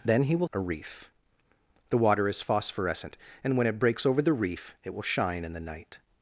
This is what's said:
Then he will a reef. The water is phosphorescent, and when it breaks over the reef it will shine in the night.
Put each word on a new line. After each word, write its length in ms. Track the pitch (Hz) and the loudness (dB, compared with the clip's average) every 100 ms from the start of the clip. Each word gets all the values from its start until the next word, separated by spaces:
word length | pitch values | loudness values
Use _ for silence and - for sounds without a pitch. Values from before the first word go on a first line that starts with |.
Then 200 | 110 113 | 4 2
he 120 | 139 | 2
will 120 | 170 175 | 0 0
a 60 | 98 | -2
reef. 500 | 90 78 - - - _ _ _ _ _ _ _ _ | -4 -6 -8 -18 -20 _ _ _ _ _ _ _ _
The 80 | 123 | 4
water 300 | 110 104 101 | 4 4 2
is 140 | 98 | -2
phosphorescent, 760 | - 104 - - 92 82 82 - - - | -2 -2 0 -2 -2 -4 -8 -16 -20 -8
and 120 | 135 127 | -2 2
when 100 | 117 | 2
it 140 | 110 | 4
breaks 260 | 120 113 139 | 2 4 2
over 160 | 131 | 2
the 120 | 151 | 2
reef 420 | 139 95 87 - - | 2 0 -4 -12 -14
it 100 | - | -10
will 80 | 101 | -8
shine 420 | - - 95 87 | -4 0 0 -2
in 100 | 82 | -6
the 60 | 82 | -8
night. 380 | 80 80 - - _ _ | -10 -12 -14 -20 _ _